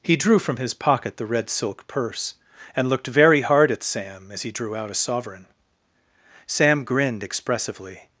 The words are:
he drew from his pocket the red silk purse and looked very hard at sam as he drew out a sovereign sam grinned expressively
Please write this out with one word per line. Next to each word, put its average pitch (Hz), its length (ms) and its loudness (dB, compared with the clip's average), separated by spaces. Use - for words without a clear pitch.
he 165 140 2
drew 202 240 4
from 127 180 -2
his 127 160 -6
pocket - 440 0
the 113 80 -6
red 113 240 -2
silk - 380 -6
purse - 460 -6
and 131 140 0
looked 131 180 0
very 147 340 6
hard 143 300 4
at 107 120 -4
sam 95 480 -10
as 98 100 -10
he 113 100 -8
drew 107 240 -8
out 110 140 -8
a 98 60 -12
sovereign 110 500 -6
sam 147 360 2
grinned 127 400 -2
expressively 101 760 -6